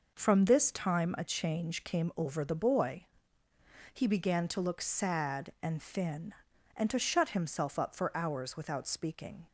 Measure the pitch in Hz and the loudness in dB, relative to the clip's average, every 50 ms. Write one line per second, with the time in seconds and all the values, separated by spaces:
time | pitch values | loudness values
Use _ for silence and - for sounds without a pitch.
0 | _ _ _ - - 220 202 196 196 185 240 294 - - - - - 185 175 175 | _ _ _ 0 4 6 8 8 8 8 8 6 6 2 -2 -2 -2 0 2 2
1 | 165 175 - - 165 - - - - 165 156 170 170 160 165 - - - - 170 | 0 0 -2 -4 -4 -4 -4 -2 -2 -2 -2 -2 -4 -4 -6 -6 -6 -2 -2 0
2 | 165 170 - - 165 139 139 160 143 139 165 160 196 247 277 240 143 127 135 175 | 0 0 -2 -2 -4 -2 -2 -2 -2 -2 -2 2 2 4 4 4 2 0 -2 -8
3 | - _ _ _ _ _ _ _ _ _ _ _ _ - - - - - _ - | -14 _ _ _ _ _ _ _ _ _ _ _ _ -20 -20 -20 -20 -20 _ 0
4 | 262 214 208 190 - 190 175 170 170 170 - 202 180 180 175 - - - - - | 2 2 2 2 2 2 2 2 0 0 -2 -2 -2 -2 -2 -4 -6 -6 -2 -2
5 | 208 185 175 160 151 139 135 139 - - _ _ - 160 160 151 - - - 202 | 0 0 0 0 0 -2 -2 -4 -6 -10 _ _ -4 -4 -4 -4 -6 -6 -4 -2
6 | 180 165 143 151 165 214 - - _ _ _ _ _ _ _ - 220 214 - 247 | -2 -2 -4 -6 -8 -10 -12 -16 _ _ _ _ _ _ _ -2 -2 0 0 0
7 | - - - 349 320 - - 196 165 147 - - 151 143 - - 135 - - - | -2 2 2 2 2 2 0 -2 -2 -2 -2 -2 -2 -2 0 -2 -2 -2 -2 -4
8 | 185 175 - 165 170 160 147 131 127 131 - - 151 - 151 131 - - - - | -4 -2 -2 -2 -2 -2 -2 -4 -6 -6 -8 -8 -6 -4 -4 -4 -4 -6 -6 -4
9 | - 160 156 - - 98 - - 165 - | -4 -6 -6 -6 -12 -12 -12 -14 -16 -18